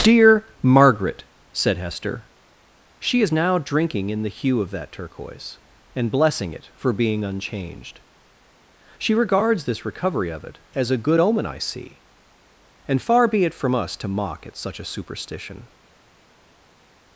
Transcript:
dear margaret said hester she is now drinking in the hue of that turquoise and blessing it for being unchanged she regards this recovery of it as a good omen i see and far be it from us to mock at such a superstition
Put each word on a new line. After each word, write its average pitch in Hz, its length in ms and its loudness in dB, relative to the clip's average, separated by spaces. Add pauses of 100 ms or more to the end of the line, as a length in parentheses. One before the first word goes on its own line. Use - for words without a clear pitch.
dear 220 440 6 (160)
margaret 127 600 6 (280)
said 98 240 0
hester 92 540 -8 (680)
she - 240 0
is 180 100 2
now 170 280 2
drinking 147 500 -2
in 107 140 -2
the 104 100 -4
hue 131 260 0
of 92 120 -4
that 82 200 -8
turquoise - 680 -14 (360)
and 120 140 -2
blessing 135 440 0
it - 200 -16
for - 180 -2
being 107 320 0
unchanged 95 760 -8 (960)
she - 160 -2
regards 214 520 2
this 113 200 -4
recovery 110 460 -2
of 80 120 -10
it - 160 -16 (140)
as 131 160 -2
a 131 80 2
good 151 240 2
omen 180 280 2
i 131 120 -8
see - 440 -10 (840)
and 135 160 0
far 240 240 4
be 208 160 2
it 165 100 0
from 127 220 -2
us 110 220 -2
to - 100 -8
mock 98 400 -4
at - 80 -16
such - 240 -10
a 90 60 -12
superstition - 840 -12 (1500)